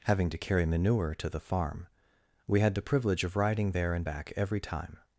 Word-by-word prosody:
Having 95 Hz, -5 st, +3 dB
to 80 Hz, -, -7 dB
carry 90 Hz, -2 st, +2 dB
manure 85 Hz, +1 st, +2 dB
to -, -, -5 dB
the -, -, -6 dB
farm 90 Hz, -2 st, -3 dB, 0.6 s
we 100 Hz, 0 st, +4 dB
had 105 Hz, -2 st, +4 dB
the 100 Hz, -, -2 dB
privilege 105 Hz, -, +2 dB
of 90 Hz, -, -4 dB
riding 105 Hz, -1 st, +2 dB
there 85 Hz, -1 st, 0 dB
and 85 Hz, 0 st, -2 dB
back 75 Hz, 0 st, -6 dB
every 100 Hz, +1 st, -1 dB
time. -, -, -8 dB
95 Hz, 210 wpm, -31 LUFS, 85-100 Hz, 0.6 s, we